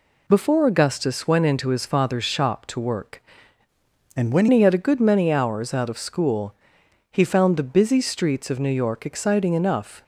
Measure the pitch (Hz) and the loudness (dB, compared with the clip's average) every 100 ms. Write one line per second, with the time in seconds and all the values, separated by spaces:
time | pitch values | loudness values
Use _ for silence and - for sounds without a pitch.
0 | _ _ _ 196 - 311 285 170 147 - | _ _ _ 2 4 2 2 2 0 0
1 | 139 - - 165 160 135 131 127 - 143 | -6 -6 0 2 2 0 -2 -4 -2 -2
2 | 131 123 - - 135 104 - - 120 107 | -2 -4 -6 -2 -2 -4 -10 -8 -4 -6
3 | - - _ - _ _ _ _ _ _ | -8 -20 _ -20 _ _ _ _ _ _
4 | _ - 117 160 220 247 196 180 277 277 | _ -4 -2 2 4 6 4 4 0 2
5 | 220 208 170 147 120 107 120 131 120 113 | 2 2 2 0 0 -4 -4 -4 -4 -6
6 | - - 156 110 101 _ _ _ _ _ | -8 -2 -2 -2 -6 _ _ _ _ _
7 | _ - 175 190 185 160 131 180 214 262 | _ 0 2 4 2 2 0 0 2 0
8 | - - 170 135 - 127 139 135 120 113 | -2 -4 -2 -4 -6 -4 -2 -2 -2 -6
9 | 147 - 208 208 185 165 190 127 - - | -10 -6 -2 0 0 0 0 -2 -6 -20